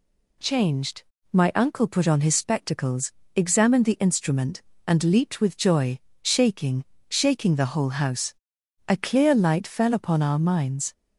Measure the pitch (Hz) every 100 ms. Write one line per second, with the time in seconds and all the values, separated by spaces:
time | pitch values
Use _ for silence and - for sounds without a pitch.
0 | _ _ _ _ - 262 190 135 139 -
1 | _ _ _ 185 175 196 269 - 226 185
2 | 165 151 156 - - - - 156 135 127
3 | - - - - 175 - 226 254 226 208
4 | 190 - - 135 131 180 - - - 165
5 | 170 208 285 - 208 - 196 160 127 127
6 | _ - - - 247 - 139 131 - -
7 | _ - 277 262 190 147 131 160 135 135
8 | 139 127 - _ _ _ _ _ - 196
9 | - 254 302 262 175 156 - - 233 233
10 | - 160 147 147 170 180 135 135 - _
11 | _